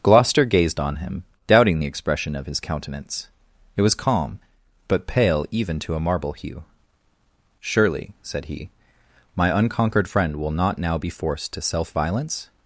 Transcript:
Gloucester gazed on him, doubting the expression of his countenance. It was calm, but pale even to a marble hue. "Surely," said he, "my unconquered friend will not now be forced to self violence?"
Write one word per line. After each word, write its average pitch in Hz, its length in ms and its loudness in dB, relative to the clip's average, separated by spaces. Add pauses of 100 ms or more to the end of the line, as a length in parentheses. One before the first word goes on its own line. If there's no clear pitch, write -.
Gloucester 120 420 6
gazed 87 340 2
on 73 180 -2
him, 92 280 -8 (220)
doubting 104 320 6
the 76 80 -2
expression 73 520 -4
of 69 100 -8
his 73 140 -8
countenance. 73 680 -8 (480)
It 101 60 2
was 107 120 4
calm, 87 440 -2 (480)
but 92 200 -2
pale 85 440 2
even 90 300 -2
to 82 140 -6
a 80 60 -2
marble 80 320 -2
hue. 80 320 -12 (960)
"Surely," 101 540 0 (100)
said 73 220 -8
he, 73 260 -10 (640)
"my 87 220 2
unconquered 110 520 2
friend 80 300 0
will 76 140 -4
not 90 260 0
now 82 200 -2
be 85 120 -4
forced - 440 -6
to - 80 -10
self - 300 -4
violence?" 95 600 -4 (140)